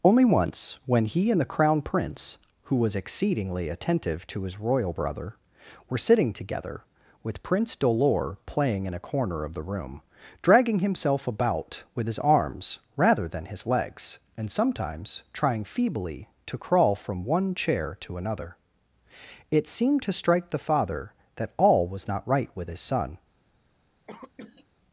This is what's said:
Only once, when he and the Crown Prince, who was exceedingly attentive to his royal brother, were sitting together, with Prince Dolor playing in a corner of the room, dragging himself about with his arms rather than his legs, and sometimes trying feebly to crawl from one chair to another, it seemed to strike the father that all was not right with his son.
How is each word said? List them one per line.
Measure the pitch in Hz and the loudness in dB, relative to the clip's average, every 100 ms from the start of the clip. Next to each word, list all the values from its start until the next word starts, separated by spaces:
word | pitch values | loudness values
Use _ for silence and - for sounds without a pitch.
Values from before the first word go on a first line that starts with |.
Only | 180 240 | 8 8
once, | 254 131 85 - - - 123 | 6 6 4 2 0 -2 2
when | 120 | 2
he | 110 170 208 | 4 0 2
and | 202 | 2
the | 131 | 0
Crown | - 156 156 | 2 2 2
Prince, | 143 175 - 143 - - _ _ | 0 -4 -2 -6 -6 -8 _ _
who | - | -2
was | 131 113 | 0 2
exceedingly | 98 - - 208 139 95 90 82 | 0 -2 0 0 0 -2 -2 -4
attentive | - - 170 - 80 - | -4 0 0 0 -4 -6
to | 104 | -6
his | 95 98 | -6 -4
royal | 110 131 95 | 0 0 0
brother, | 82 73 73 80 - _ _ - - _ | -2 -4 -4 -10 -12 _ _ -20 -20 _
were | 127 | -2
sitting | - 233 131 | 4 4 4
together, | - 98 - 82 - _ _ _ _ | -2 -6 -8 -8 -12 _ _ _ _
with | 117 - | -8 -8
Prince | - 190 226 | -2 -2 -2
Dolor | - 127 113 139 92 69 98 - | 0 2 4 2 2 -2 -8 -6
playing | - 139 101 95 | -2 0 0 -4
in | |
a | 87 | -6
corner | - 143 110 82 | -4 -4 -2 -4
of | 76 | -4
the | 82 | -6
room, | 78 98 67 69 _ _ - - | -6 -6 -6 -12 _ _ -20 -2
dragging | - 220 240 208 | 6 6 6 0
himself | 202 185 151 139 - | 0 0 0 0 -2
about | 107 120 82 - - - | -2 0 0 -6 -16 -10
with | - 110 | -6 -4
his | 110 | 0
arms | 147 113 76 85 - - _ - | 4 4 2 -6 -10 -10 _ 0
rather | 185 202 85 | 2 2 0
than | 82 | -6
his | 82 101 117 | -8 -8 0
legs, | 123 - - - - _ | 0 0 -6 -8 -8 _
and | - 107 | -8 -4
sometimes | - 254 175 80 78 - - _ | 0 0 -2 -6 -6 -10 -12 _
trying | - 143 113 | -2 0 0
feebly | 104 - 240 123 87 71 - _ - | -4 -2 -2 -2 -6 -8 -14 _ -10
to | - | -10
crawl | - 180 127 | 2 4 4
from | 101 - 92 | 2 -4 -6
one | 101 170 190 | 0 0 0
chair | 180 - 113 73 - | -2 0 0 -2 -6
to | - 87 | -10 -6
another, | 95 104 90 - _ _ _ _ _ - - - _ | -4 -6 -8 -14 _ _ _ _ _ -20 -20 -20 _
it | 156 - | 0 2
seemed | - 247 285 | 2 2 2
to | - | 0
strike | 180 - 175 180 | 0 2 2 0
the | 147 | -6
father | - 151 95 73 - _ _ | 0 0 2 -4 -8 _ _
that | - 113 - | -8 -6 2
all | 196 123 90 | 4 6 2
was | 95 - | -4 -4
not | 98 - | -6 0
right | 139 - | -2 -2
with | - 85 | -8 -8
his | 85 | -4
son. | - 127 67 82 _ _ _ _ _ _ _ _ - - - - 214 - _ _ _ | -2 -2 -4 -10 _ _ _ _ _ _ _ _ -20 -18 -20 -20 -20 -20 _ _ _